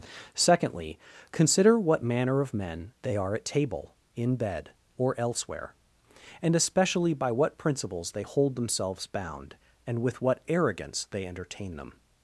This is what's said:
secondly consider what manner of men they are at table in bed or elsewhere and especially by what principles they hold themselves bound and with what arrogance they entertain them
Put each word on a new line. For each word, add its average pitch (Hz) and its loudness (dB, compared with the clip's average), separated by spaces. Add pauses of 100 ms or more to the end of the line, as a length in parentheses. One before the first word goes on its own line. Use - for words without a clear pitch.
(320)
secondly 87 2 (340)
consider 196 6
what 160 2
manner 127 2
of 135 -4
men 87 -4 (100)
they 123 -2
are 98 -2
at - -6
table 120 -2 (220)
in 120 0
bed 98 -6 (260)
or 127 0
elsewhere 117 -6 (680)
and 165 2
especially 175 2
by 131 0
what 127 2
principles 98 -2
they 104 -6
hold 139 2
themselves 107 -4
bound 73 -8 (300)
and 117 -2
with 123 -2
what 127 2
arrogance 117 -2
they 95 -6
entertain 90 -10
them 67 -14 (240)